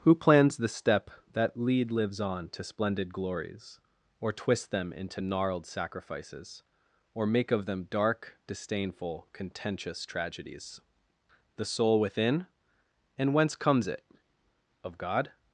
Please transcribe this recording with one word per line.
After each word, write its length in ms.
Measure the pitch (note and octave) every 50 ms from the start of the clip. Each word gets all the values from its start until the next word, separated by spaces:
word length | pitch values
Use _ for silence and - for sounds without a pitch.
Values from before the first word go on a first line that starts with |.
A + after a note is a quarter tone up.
| _
Who 120 | D#3+ E3
plans 420 | E3 - E3 D3+ D3 C#3+ C#3 -
the 100 | - A#2
step 440 | A2 - - _ A#2+ G#2+ G2+ - - - - _ _ -
that 220 | A2 A2+ A2+ -
lead 360 | A#2+ A#2+ B2 B2+ B2+ B2 A2+
lives 280 | A2+ A2+ G#2+ G2+ G2 G#2+
on 300 | G#2 G2 F#2 F2+ E2+ -
to 140 | - - F#2
splendid 500 | - - - G#2+ G2+ G2+ G2 F#2+ F2+ F2+
glories, 680 | F#2+ F#2+ F#2 F2+ E2+ D#2+ E2 - - - - - _ _ _ _ _ _ _ _ _
or 140 | - A2 G#2
twist 380 | - - - A#2+ - - _
them 200 | - G2 F#2 F2
into 300 | - - F#2+ F2+ - -
gnarled 460 | F#2+ F#2+ G2 F#2+ G2 F#2+ F#2 F2+ F2
sacrifices, 960 | - - G2 F2 E2 - F#2 - - D2+ C#2+ - - C#2+ C#2+ F2 - - - _ _ _ _ _ _ _ _ _ _ _
or 120 | A2+ A2
make 260 | G#2+ A2 B2 A#2+ -
of 140 | B2 G#2+ G2
them 200 | G#2 G2 F#2+ F2+ _
dark, 480 | - G#2 G#2 A2 A2+ _ - - - _ _
disdainful, 800 | - F#2+ - - - G#2+ G2+ G2 F#2+ F2+ _ F#2+ E2+ D#2+ D#2 - _ -
contentious 720 | - G2 F2+ _ - - G#2+ G2 F2+ - F2+ E2 - -
tragedies? 720 | - - F2 E2+ F2 E2+ - D#2 D2 C#2 - - - - - _ _ _ _ _ _ _ _ _ _ _ _ _ _ _
The 80 | - G#2+
soul 340 | - - - A#2 A2+ A2+ A2
within? 460 | G#2+ G2 - A2 A2 A#2 C#3 E3+ F#3 _ _ _ _ _ _ _ _ _ _ _ _ _ _
And 160 | - C3+ C#3 C#3
whence 220 | D3+ D#3 D3 -
comes 320 | - - D3+ C#3 B2+ G#2
it? 180 | F2+ C2+ - _ _ _ _ _ _ _ _ _ _ _ _ _ _ _ _ -
Of 120 | F#2 F2
God? 340 | E2+ F#2+ F2 G2 A#2+ C#3 - _ _ _ _